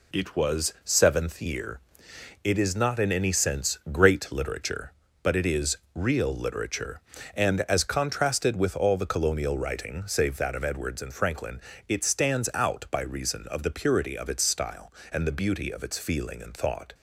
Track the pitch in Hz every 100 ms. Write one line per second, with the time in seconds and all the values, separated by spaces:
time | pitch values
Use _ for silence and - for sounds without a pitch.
0 | _ 98 92 - 76 80 80 - - -
1 | 87 80 82 - 85 64 57 57 _ _
2 | - - - - 104 101 101 95 120 117
3 | 101 90 95 90 - 71 65 - - 73
4 | 95 95 - 65 69 - - - - _
5 | _ _ 92 90 90 76 71 - _ -
6 | 104 143 73 64 60 57 57 - - -
7 | _ - - - 101 95 - 98 - 143
8 | 143 - 143 131 127 101 95 - 101 95
9 | 92 90 80 78 71 69 67 60 52 76
10 | 101 - 71 67 65 65 71 67 64 64
11 | 65 - 92 78 58 62 - - - 107
12 | - - 139 131 117 - 113 - - 71
13 | 65 67 65 55 57 78 73 - 147 120
14 | 67 65 64 65 - - 58 - - -
15 | - 80 78 73 101 98 - - 71 -
16 | - 76 62 60 58 62 78 57 - -